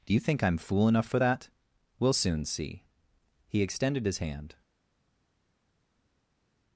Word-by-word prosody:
Do - - -1
you 110 - +5
think 150 -4 -1
I'm 90 -3 +2
fool 100 +6 +2
enough 115 0 +4
for 125 +2 0
that?" 125 0 +1 0.5
"We'll 130 +3 +3
soon 85 - +1
see." - - -6 0.6
He 105 - 0
extended 135 +5 -1
his 100 0 0
hand. 75 -2 -8
105 Hz, 135 wpm, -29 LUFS, 90-125 Hz, 0.6 s, you